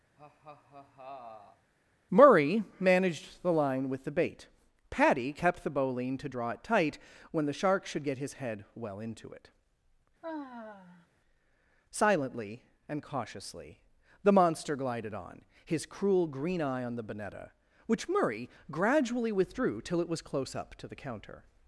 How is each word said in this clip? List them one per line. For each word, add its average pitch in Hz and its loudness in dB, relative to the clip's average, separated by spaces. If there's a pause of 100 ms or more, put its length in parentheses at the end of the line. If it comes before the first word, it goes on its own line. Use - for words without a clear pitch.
(2000)
Murray 196 8 (160)
managed 185 2
the 175 2
line 135 2
with 131 -4
the - -6
bait, 147 -2 (420)
Paddy 156 2
kept 175 0
the 175 -4
bowline 131 -2
to 143 -8
draw 120 -4
it 107 -10
tight 180 2 (320)
when 156 -2
the 143 -2
shark 190 0
should 165 -6
get 135 -4
his 135 -8
head 110 -8 (100)
well 104 -10
into 113 -10
it. - -20 (2500)
Silently 127 0 (260)
and 147 -6
cautiously 90 -12 (420)
the 202 6
monster 165 4
glided 120 -6
on, 85 -14 (180)
his 156 -4
cruel 185 2
green 160 -4
eye 131 -2
on 120 -6
the 117 -6
bonetta, 101 -12 (340)
which - 0
Murray 131 0 (220)
gradually 226 2
withdrew 185 0
till 170 -2
it 170 -2
was 165 -4
close 135 -6
up - -8
to - -14
the 107 -12
counter. - -12 (240)